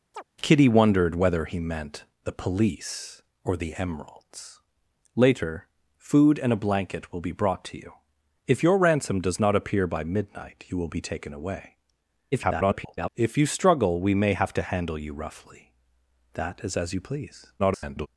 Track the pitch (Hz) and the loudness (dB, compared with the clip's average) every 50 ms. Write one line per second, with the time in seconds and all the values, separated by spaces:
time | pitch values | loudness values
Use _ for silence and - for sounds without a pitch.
0 | _ _ _ 415 - _ _ _ - - 160 143 143 127 110 113 110 110 101 92 | _ _ _ -20 -20 _ _ _ 2 2 4 6 6 6 8 6 6 6 4 4
1 | 87 85 80 85 92 92 85 82 78 - - 87 82 82 82 78 76 73 - - | 2 2 2 2 2 2 2 0 -4 -4 -6 -6 -6 -6 -6 -8 -8 -12 -14 -18
2 | - _ _ _ _ - - - - 98 90 98 113 107 73 - - - - - | -20 _ _ _ _ -10 -10 -6 -6 -4 0 2 2 0 0 -4 -12 -12 -12 -12
3 | - - - - _ _ _ _ _ - 92 85 87 80 - - 92 90 82 73 | -14 -16 -18 -20 _ _ _ _ _ -4 -4 -2 -4 -8 -6 -6 -6 -6 -6 -8
4 | - - - - _ _ - - - - - _ _ _ _ _ _ _ _ _ | -10 -16 -20 -20 _ _ -20 -18 -18 -18 -20 _ _ _ _ _ _ _ _ _
5 | _ _ _ 113 123 135 127 - - 80 80 80 - _ _ _ _ _ _ _ | _ _ _ 4 4 4 4 2 -4 -8 -8 -10 -16 _ _ _ _ _ _ _
6 | _ - - 147 147 147 151 151 135 123 117 98 107 101 101 98 95 - - 82 | _ 2 4 6 6 6 4 2 2 0 0 0 0 0 0 -2 -2 -4 -8 -12
7 | - - - 90 85 87 85 - 104 98 90 - - - - - - - - _ | -10 -10 -12 -8 -8 -8 -4 0 0 0 0 -2 -8 -16 -16 -16 -16 -18 -20 _
8 | _ _ _ _ _ _ _ _ _ - 127 - - 165 196 196 180 170 160 143 | _ _ _ _ _ _ _ _ _ 0 0 4 4 4 4 6 4 4 4 2
9 | - - 98 95 87 92 87 - 110 104 104 98 - - - 101 92 85 82 80 | 0 -2 -4 -2 0 -2 0 2 2 2 2 2 0 0 0 0 0 0 -2 -4
10 | 78 80 92 107 98 - _ - 78 - - _ - - 120 90 85 78 - 87 | -4 -2 -2 -2 -4 -4 _ -16 -16 -16 -18 _ -12 -6 -6 -4 -4 -4 -6 -8
11 | - - 85 80 - 76 73 71 76 95 95 80 - - _ _ _ _ _ _ | -6 -6 -10 -8 -10 -12 -12 -8 -8 -8 -8 -8 -12 -18 _ _ _ _ _ _
12 | _ _ _ _ _ _ 139 123 - 92 - 82 90 98 98 - - - _ - | _ _ _ _ _ _ -6 0 0 0 0 2 0 0 0 -2 -8 -12 _ -8
13 | 87 95 _ - 117 113 - 147 151 143 - - - 190 170 143 107 90 87 87 | -8 -8 _ 0 -2 0 2 0 0 0 0 2 4 4 4 4 2 0 2 2
14 | 87 101 98 98 104 104 95 - 98 - - 98 - - 98 90 87 80 80 76 | 2 2 2 4 2 2 2 2 0 0 0 -4 -4 -2 -4 -4 -4 -4 -6 -8
15 | 76 76 73 71 78 76 - - - - - - _ _ _ _ _ _ _ _ | -8 -10 -10 -10 -10 -12 -12 -16 -20 -20 -20 -20 _ _ _ _ _ _ _ _
16 | _ _ _ _ _ _ _ - 82 87 95 - - 98 - 95 87 85 95 90 | _ _ _ _ _ _ _ -6 -6 -6 -6 -8 -8 -6 -4 -4 -4 -4 -6 -8
17 | - - 135 151 120 - - - - - _ _ 101 98 95 - - 71 69 73 | -6 -6 -8 -8 -8 -12 -14 -20 -20 -20 _ _ 2 2 2 0 -6 -12 -8 -10
18 | 76 - _ | -12 -10 _